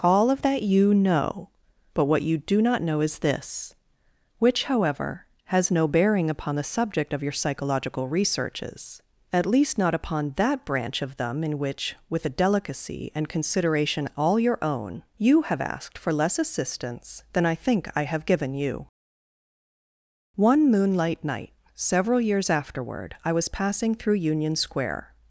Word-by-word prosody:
All 200 Hz, +8 st, +6 dB
of 270 Hz, -, 0 dB
that 275 Hz, -4 st, +1 dB
you 200 Hz, 0 st, +5 dB
know, 185 Hz, -7 st, +1 dB, 0.4 s
but 150 Hz, -, +2 dB
what 150 Hz, 0 st, +2 dB
you 160 Hz, +1 st, 0 dB
do 200 Hz, +8 st, +1 dB
not 240 Hz, +2 st, +3 dB
know 155 Hz, -2 st, -1 dB
is 155 Hz, 0 st, 0 dB
this, -, -, -3 dB, 0.6 s
which, 245 Hz, +1 st, +4 dB
however, 180 Hz, -, -1 dB, 0.2 s
has 185 Hz, -1 st, +2 dB
no 165 Hz, -3 st, +3 dB
bearing 175 Hz, +3 st, +3 dB
upon 150 Hz, -1 st, -4 dB
the 145 Hz, -, -2 dB
subject 165 Hz, -, -2 dB
of 145 Hz, -, -3 dB
your 145 Hz, 0 st, -4 dB
psychological 140 Hz, -3 st, -2 dB
researches, 190 Hz, +8 st, -3 dB, 0.3 s
at 180 Hz, -2 st, +2 dB
least 260 Hz, +7 st, +3 dB
not 175 Hz, -5 st, +2 dB
upon 150 Hz, -3 st, -3 dB
that 260 Hz, +7 st, +1 dB
branch 135 Hz, -1 st, -2 dB
of 135 Hz, 0 st, -9 dB
them 130 Hz, +5 st, -3 dB
in 150 Hz, -2 st, -3 dB
which, 140 Hz, -1 st, -4 dB
with 165 Hz, 0 st, -3 dB
a -, -, 0 dB
delicacy 185 Hz, -1 st, -2 dB
and 155 Hz, -1 st, -4 dB
consideration 155 Hz, -3 st, 0 dB
all 165 Hz, +9 st, +3 dB
your 240 Hz, +1 st, +2 dB
own, 120 Hz, -, -4 dB, 0.2 s
you 275 Hz, +9 st, +6 dB
have -, -, -3 dB
asked -, -, -7 dB
for 170 Hz, -, -2 dB
less 155 Hz, -, +2 dB
assistance 130 Hz, -, -4 dB
than 175 Hz, -1 st, +2 dB
I 165 Hz, -, +3 dB
think 195 Hz, +3 st, 0 dB
I 150 Hz, -, 0 dB
have 155 Hz, +1 st, -4 dB
given 145 Hz, -8 st, 0 dB
you: 140 Hz, -2 st, -4 dB, 1.5 s
One 255 Hz, +7 st, +6 dB
moonlight 190 Hz, -6 st, +2 dB
night 140 Hz, -8 st, -5 dB, 0.2 s
several 185 Hz, -, +2 dB
years 200 Hz, -5 st, +1 dB
afterward 145 Hz, -5 st, -4 dB
I 165 Hz, -, 0 dB
was 165 Hz, 0 st, +1 dB
passing 200 Hz, +3 st, +1 dB
through 210 Hz, -1 st, 0 dB
Union 155 Hz, -4 st, -1 dB
square. 155 Hz, -, -3 dB
165 Hz, 160 wpm, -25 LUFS, 150-205 Hz, 1.5 s, All